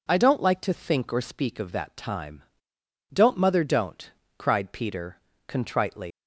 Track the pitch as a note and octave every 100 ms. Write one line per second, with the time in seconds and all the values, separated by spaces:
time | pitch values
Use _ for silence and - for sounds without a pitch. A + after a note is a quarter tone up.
0 | - F3+ B3 D4 F#3 F#3 - F3 - C#3+
1 | - A#2+ - - B2+ - F#2+ F#2+ D2+ -
2 | - G2 D2+ D2+ _ _ _ _ _ _
3 | _ C3+ A#3 F#3 F#3 F3+ D3 C3+ F#2+ -
4 | - _ _ _ - G#2+ G2 - A2 F#2
5 | F2 - _ _ - C3 A#2 B2 G#2 -
6 | F2+ _